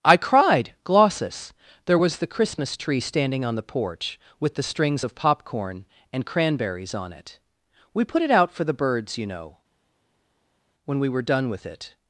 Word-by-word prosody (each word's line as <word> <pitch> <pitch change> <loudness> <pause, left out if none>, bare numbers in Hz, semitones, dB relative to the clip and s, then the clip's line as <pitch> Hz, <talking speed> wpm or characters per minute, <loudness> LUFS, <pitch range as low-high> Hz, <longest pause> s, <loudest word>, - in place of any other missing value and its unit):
I 165 +2 +10
cried, 265 +9 +5
glossus 205 +2 +3 0.3
there 175 -1 +5
was 175 -1 +2
the 170 - -3
Christmas 155 - -2
tree 135 -5 -2
standing 135 -1 -1
on 115 -1 -2
the 110 - -8
porch, - - -4 0.2
with 150 -1 -1
the 140 - -3
strings 145 -4 -1
of 125 -4 -6
popcorn 100 -11 -2 0.3
and 130 0 -3
cranberries 115 - -2
on 90 -4 -7
it. 75 - -19 0.5
We 230 +4 +2
put 330 +6 -1
it 325 -3 0
out 175 -7 +6
for 170 - -4
the 155 - 0
birds, 125 -6 -2
you 115 -3 -6
know, 85 -6 -11 1.3
when 140 -1 -3
we 140 0 +1
were 130 0 -2
done 130 0 0
with 105 -5 -7
it. - - -13
140 Hz, 180 wpm, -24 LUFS, 115-170 Hz, 1.3 s, I